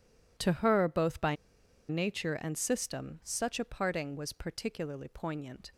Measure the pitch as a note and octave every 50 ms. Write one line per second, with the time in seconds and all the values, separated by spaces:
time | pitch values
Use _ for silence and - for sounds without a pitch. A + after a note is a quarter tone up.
0 | _ _ _ - - _ _ _ - F#3+ E3+ - - A3+ A3 G3+ F3+ E3+ - F3+
1 | D#3+ E3 D#3+ - - D#3 D3 - _ _ _ _ _ _ _ _ _ - D#3 E3
2 | F3+ G3+ - - - E3 D3+ - - D#3+ D#3 - - - B3 A#3+ - - - C3
3 | C3 C3+ D3+ D#3+ - - - - A#3 A#3+ - - A3+ _ - - G3 F#3 E3+ E3+
4 | D3 C#3+ C#3+ D3 D3 C#3+ - _ - E3+ - - - A3+ - - E3 D3 C#3+ C3+
5 | C#3 C#3+ _ - - E3 D3+ D3+ C#3+ B2+ B2+ - - - -